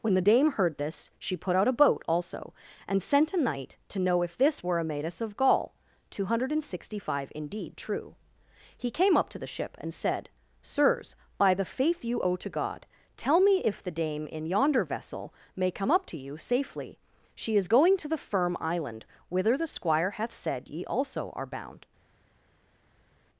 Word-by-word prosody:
When 210 -4 +2
the 185 - +4
dame 240 +11 +5
heard 175 - +1
this, 150 +3 -3
she 185 - -2
put 180 0 0
out 195 +6 +4
a - - +4
boat 290 +3 +5
also, 170 +2 -1 0.3
and 195 -1 +1
sent 300 +4 +3
a 350 -5 +2
knight 135 - -3
to 200 - -6
know 180 -1 +2
if 170 -1 -4
this 280 - +3
were 175 -1 0
AMADIS 160 +3 -3
OF 220 -2 -4
GAUL, 265 +3 +3 0.3
two 195 -2 -3
hundred 260 +7 0
sixty 205 - -5
five 140 -6 -4
indeed 155 +8 -7
true. - - -5 0.6
He 245 - -3
came 370 - +4
up - - +2
to - - -8
the - - -7
ship - - -6
and - - -5
said, - - -2 0.3
Sirs, 290 -1 +2 0.2
by 195 -2 +6
the 195 +1 0
faith 290 - 0
you 235 +1 -1
owe 180 0 +1
to - - -7
God, - - -4 0.3
tell 325 +6 +4
me 390 -1 +5
if 210 - -1
the 180 - -4
dame 155 -2 -3
in 155 0 -7
yonder 230 - +3
vessel - - -5 0.2
may 185 -1 +1
come 195 +8 -2
up 370 +2 +4
to 165 - -7
you 140 +1 -9
safely; 245 - -2 0.4
she 220 -2 -1
is 195 -3 +3
going 300 - +6
to 300 - -6
the 320 - 0
Firm 180 -9 -1
Island, 160 -9 -4 0.2
whither 185 +8 +2
the 330 +1 -2
squire 165 - +1
hath 230 +2 -3
said 125 - -3
ye 165 +5 -7
also 265 +2 -2
are - - -4
bound. - - -10
195 Hz, 190 wpm, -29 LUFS, 170-265 Hz, 0.6 s, by